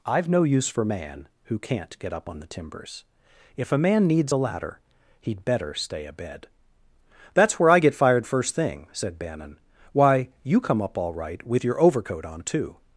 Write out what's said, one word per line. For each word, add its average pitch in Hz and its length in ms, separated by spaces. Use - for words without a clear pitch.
I've 160 240
no 175 140
use 135 240
for - 160
man 76 440
who 113 120
can't 104 420
get 90 140
up 82 160
on 78 120
the 78 60
timbers. - 580
If 127 160
a 139 60
man 196 280
needs 160 260
a 143 60
ladder, 95 440
he'd 101 240
better 95 300
stay 76 320
abed." 73 420
"That's 208 260
where 165 100
I 180 100
get 147 140
fired 123 320
first - 300
thing," 73 360
said 87 260
Bannon. 78 400
"Why, 139 380
you 165 180
come 113 220
up - 160
all 85 160
right, 82 320
with 120 180
your 120 160
overcoat 110 460
on, 80 160
too." 107 360